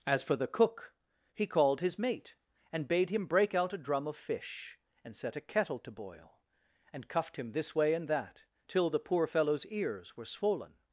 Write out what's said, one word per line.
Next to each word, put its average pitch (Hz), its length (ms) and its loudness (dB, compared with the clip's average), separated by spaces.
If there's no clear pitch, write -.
As 139 180 2
for 147 120 2
the 127 120 -2
cook, - 480 2
he 214 140 -2
called 139 340 4
his 180 180 -2
mate - 360 -4
and 156 160 -4
bade 175 220 2
him 202 160 0
break 202 280 4
out 180 200 0
a 196 40 -8
drum 143 300 -2
of 151 80 -6
fish - 640 -6
and 113 120 -10
set - 200 -4
a 147 60 -6
kettle 165 380 -2
to - 120 -12
boil, 90 500 -14
and 131 160 -12
cuffed - 300 -2
him 120 140 -8
this 151 240 -2
way 156 180 4
and 165 140 -2
that, 139 380 -4
till 180 220 2
the 147 100 2
poor 170 280 2
fellow's 151 400 2
ears 143 500 -6
were 117 80 -12
swollen. 180 540 -2